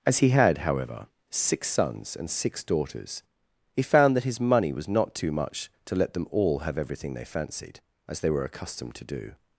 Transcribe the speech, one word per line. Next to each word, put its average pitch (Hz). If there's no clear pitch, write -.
As 135
he 135
had, 120
however, 64
six -
sons 60
and 85
six -
daughters, 69
he 135
found 139
that 120
his 120
money 120
was 69
not 104
too 80
much -
to 95
let 92
them 87
all 85
have 73
everything 71
they 60
fancied, -
as 76
they 82
were 71
accustomed -
to -
do. 57